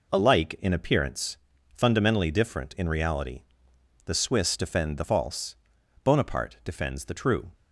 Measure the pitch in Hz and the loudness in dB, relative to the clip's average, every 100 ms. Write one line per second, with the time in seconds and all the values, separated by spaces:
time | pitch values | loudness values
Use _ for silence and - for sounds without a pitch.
0 | _ 98 110 107 80 - 95 87 - 110 | _ 2 6 4 2 -2 0 0 2 0
1 | 69 - - - _ _ _ - 120 110 | 0 -4 -8 -10 _ _ _ 0 2 4
2 | 104 110 82 82 113 - 69 - 85 80 | 4 4 2 2 0 -4 -10 -4 -2 0
3 | 82 73 65 64 _ _ _ _ _ _ | 0 -2 -6 -10 _ _ _ _ _ _
4 | - - - 123 85 - 90 90 78 73 | -6 -4 0 0 0 -2 -2 -2 -2 -4
5 | 82 101 62 - - - _ _ _ _ | 0 0 0 -8 -10 -14 _ _ _ _
6 | - 147 - 64 57 - - - 69 67 | 2 2 2 -4 -4 -8 -12 -6 -6 -6
7 | - 90 139 104 87 - _ | -10 -4 0 -2 -4 -20 _